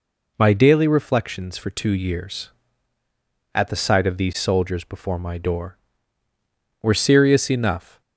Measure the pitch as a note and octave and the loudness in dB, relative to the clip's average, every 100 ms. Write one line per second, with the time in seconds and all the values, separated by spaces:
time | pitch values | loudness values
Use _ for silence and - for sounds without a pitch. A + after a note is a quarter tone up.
0 | _ _ _ - G#2+ G2+ C3+ D#3 D#3 D3+ | _ _ _ 2 2 6 4 4 2 0
1 | - B2 - - F#2 - G2 - A2 G2 | 0 -4 -4 -12 -12 -10 -10 -6 -4 -2
2 | F#2 F2 F#2 - - _ _ _ _ _ | -2 -6 -8 -14 -16 _ _ _ _ _
3 | _ _ _ _ _ G#2 G2+ G#2 - G2 | _ _ _ _ _ -4 -2 -4 0 2
4 | F#2+ F2+ F#2 - - F#2 F2+ F2 - - | 0 -2 -4 -4 -2 0 0 -6 -8 -12
5 | - F2+ F2 E2+ F2+ F2 E2+ _ _ _ | -8 -6 -8 -6 -6 -6 -8 _ _ _
6 | _ _ _ _ _ _ _ _ A2+ G#2 | _ _ _ _ _ _ _ _ 0 0
7 | - C#3 C#3 C#3 - B2+ A2 E2+ - _ | 4 4 6 2 0 -2 -2 -4 -10 _
8 | _ | _